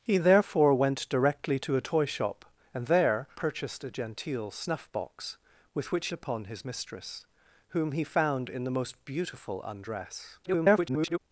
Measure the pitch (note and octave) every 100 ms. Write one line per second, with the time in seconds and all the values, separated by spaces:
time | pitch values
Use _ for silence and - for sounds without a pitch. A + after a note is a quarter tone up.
0 | - F#3+ E3+ G3 - E3+ D3 C3 C3+ C3+
1 | - C3+ C#3 C#3+ - C3+ - C3+ - D#3+
2 | C#3+ - G#2 - - _ _ A#2+ A#2 F3
3 | C#3+ G#2+ D3 - D#3 - C#3+ - C3+ G#2+
4 | A2+ A2 - B2+ G#2 - - D#3+ - G#2+
5 | E2+ - - - _ _ _ - - F3
6 | - E3+ - A#2 G2 A2 B2+ - - A#2
7 | - - _ _ _ _ _ F3 D#3 C#3+
8 | D3 F3 D#3 C3+ B2 B2+ B2+ B2+ B2 -
9 | - C#3 F3+ B2+ - F#2+ - G#2 G2 G#2+
10 | F#2 - - - - F3+ E3 G#3 E3+ D3
11 | D#3 E3+ _